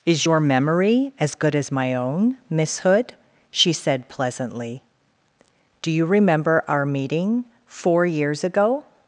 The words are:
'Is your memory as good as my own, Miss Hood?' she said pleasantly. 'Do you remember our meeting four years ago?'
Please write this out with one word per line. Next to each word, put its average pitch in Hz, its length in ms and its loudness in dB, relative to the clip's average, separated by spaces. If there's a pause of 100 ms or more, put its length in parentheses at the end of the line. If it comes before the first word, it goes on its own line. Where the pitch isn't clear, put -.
'Is 165 220 2
your 165 160 4
memory 170 800 2
as 151 160 -2
good 147 220 0
as 139 160 -2
my 131 200 -2
own, 151 420 0 (140)
Miss 156 300 -2
Hood?' 202 360 2 (360)
she - 220 2
said 135 340 -2
pleasantly. 120 760 -6 (1000)
'Do 165 100 -4
you 160 140 2
remember 165 640 2
our 143 160 0
meeting 151 580 -2 (240)
four 175 380 0
years 151 400 -2
ago?' 208 400 0 (240)